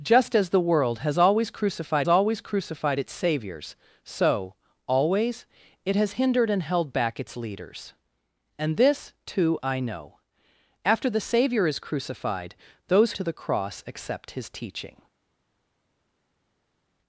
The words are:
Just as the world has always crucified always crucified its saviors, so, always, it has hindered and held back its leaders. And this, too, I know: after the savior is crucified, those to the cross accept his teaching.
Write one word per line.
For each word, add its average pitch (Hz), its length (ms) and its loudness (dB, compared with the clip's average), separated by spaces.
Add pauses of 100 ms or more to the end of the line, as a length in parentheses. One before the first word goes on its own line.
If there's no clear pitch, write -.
Just 233 340 4
as 196 140 4
the 180 180 4
world 135 320 2
has 151 180 0
always 208 340 4
crucified 156 560 0
always 202 340 2
crucified 151 580 -2
its - 160 -6
saviors, 107 600 -2 (280)
so, 110 520 0 (300)
always, 185 600 0 (400)
it 190 100 0
has 208 160 0
hindered 247 380 2
and 196 120 0
held 160 300 -2
back 117 260 -2
its - 160 -10
leaders. 101 600 -10 (640)
And 156 180 -2
this, 269 380 2 (100)
too, 165 380 0
I 131 180 -2
know: 90 380 -8 (680)
after 226 240 2
the 208 180 -2
savior 233 400 2
is 151 120 -2
crucified, 107 760 -6 (340)
those 220 240 4
to - 100 -6
the 165 100 -4
cross 101 540 -4
accept - 440 -10
his - 200 -10
teaching. - 500 -12 (2000)